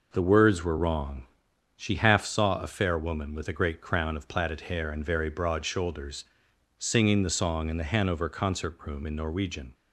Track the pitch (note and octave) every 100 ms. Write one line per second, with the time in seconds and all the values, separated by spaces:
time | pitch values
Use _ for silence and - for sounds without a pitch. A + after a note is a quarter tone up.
0 | _ G#2 F2+ G#2 A2 F2 E2+ D#2 E2 D#2+
1 | C#2+ C#2 - _ _ _ _ _ - G2
2 | A2+ G#2 - - G2+ F#2 E2 - F#2+ E2
3 | E2 D#2 D2 D2+ D#2 E2+ F2 D#2+ - F2+
4 | D#2+ D#2 - F#2 D#2+ D2+ - F2 D#2 D2+
5 | D2+ D#2+ D#2 D2+ F2 D#2+ D2+ F#2+ F2 D#2
6 | C#2+ C2+ - _ _ _ _ _ - A#2+
7 | G#2+ G2+ F#2 - F2+ D#2+ D#2+ E2 D2+ G#2+
8 | F#2+ D#2+ E2 - G2 F#2 E2 D2+ - C#2+
9 | D2 D#2 D#2+ E2+ F#2+ - C2 - _